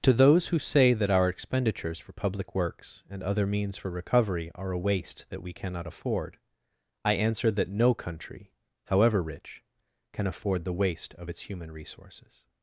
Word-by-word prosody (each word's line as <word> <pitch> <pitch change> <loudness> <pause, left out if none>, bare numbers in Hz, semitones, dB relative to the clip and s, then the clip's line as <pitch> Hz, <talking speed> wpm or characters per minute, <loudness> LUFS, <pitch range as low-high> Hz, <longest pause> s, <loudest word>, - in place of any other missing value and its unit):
To 130 - +7
those 145 +8 +7
who 170 - +1
say 130 -4 +5
that 105 -4 0
our 95 -1 +5
expenditures 95 -5 -2
for - - -16
public 95 0 -4
works 90 -3 -4
and 100 -1 -10
other 100 +2 0
means 100 0 -2
for 95 - -6
recovery 90 -2 +1
are 95 0 -5
a 90 - -2
waste 95 -3 -2
that - - -9
we 90 -1 -8
cannot 90 -1 -6
afford, 85 - -4 0.7
I - - +5
answer 110 +1 +2
that 100 -3 -1
no 115 +5 +4
country, 85 -7 -11 0.3
however 105 +1 +4
rich, 80 -1 -10 0.5
can 105 - -3
afford 95 -1 -2
the 90 - -2
waste 90 -2 -2
of 85 +1 -11
its 85 -1 -8
human 90 -5 -9
resources. 80 -1 -15
95 Hz, 175 wpm, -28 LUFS, 90-110 Hz, 0.7 s, To